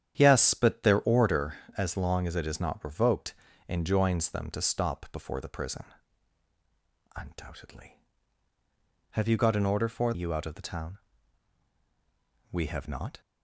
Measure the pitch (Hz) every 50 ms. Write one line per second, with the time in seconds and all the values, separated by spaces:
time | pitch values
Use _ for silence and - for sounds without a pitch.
0 | _ _ _ - 143 143 135 123 - - - - - 113 - _ - 107 98 104
1 | - 117 117 123 120 113 85 73 71 78 80 - - - - - 95 87 - 98
2 | 92 90 92 90 90 87 85 87 76 78 76 - 90 78 - - - 76 76 -
3 | 113 123 104 - _ - - _ _ - - _ _ - 90 87 82 85 98 95
4 | 95 92 90 85 80 - - 82 80 80 80 87 - - - - 92 82 67 -
5 | - - - 78 - - 67 67 - 69 - - 71 65 - - - - - _
6 | _ _ _ _ _ _ _ _ _ _ _ _ _ _ _ _ _ _ _ _
7 | _ _ _ - 76 73 76 - - - - - - - - - - - _ _
8 | _ _ _ _ _ _ _ _ _ _ _ _ _ _ _ _ _ _ _ _
9 | _ _ - 113 104 113 113 110 117 113 107 104 101 98 101 104 117 113 - -
10 | 123 120 117 87 87 85 80 78 73 78 76 - - - - 85 80 82 92 -
11 | _ _ _ _ _ _ _ _ _ _ _ _ _ _ _ _ _ _ _ _
12 | _ _ _ _ _ _ _ _ _ _ - 90 80 73 80 71 - - 69 67
13 | 80 151 - - _ _ _ _